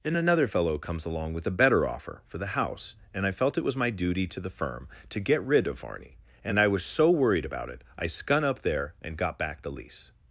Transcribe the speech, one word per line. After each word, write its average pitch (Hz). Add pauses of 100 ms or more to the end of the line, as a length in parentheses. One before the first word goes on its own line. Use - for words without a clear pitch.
And 160
another 165
fellow 85
comes 82
along 80
with 82
a 101
better 92
offer -
for 87
the 101
house, - (180)
and 98
I 98
felt 127
it 165
was 131
my 120
duty 90
to 92
the 90
firm 64 (220)
to 107
get 101
rid 120
of 69
Varney, 52 (260)
and 104
I 104
was 98
so 160
worried 120
about 62
it 64 (120)
I 85
skun 143
up 135
there 73
and 80
got 82
back 76
the 71
lease. - (180)